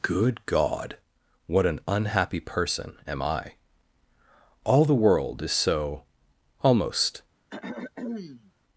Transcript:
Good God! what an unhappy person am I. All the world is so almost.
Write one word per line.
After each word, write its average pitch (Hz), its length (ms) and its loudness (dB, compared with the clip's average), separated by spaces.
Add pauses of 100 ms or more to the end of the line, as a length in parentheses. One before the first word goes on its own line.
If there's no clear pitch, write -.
Good 113 460 0
God! - 500 0 (480)
what 90 220 4
an 78 200 0
unhappy 101 520 0
person - 540 -6 (140)
am 69 140 -6
I. 76 320 -4 (1080)
All 131 200 4
the 147 120 4
world 78 480 4
is 82 80 -4
so 76 540 -2 (580)
almost. - 580 0 (1600)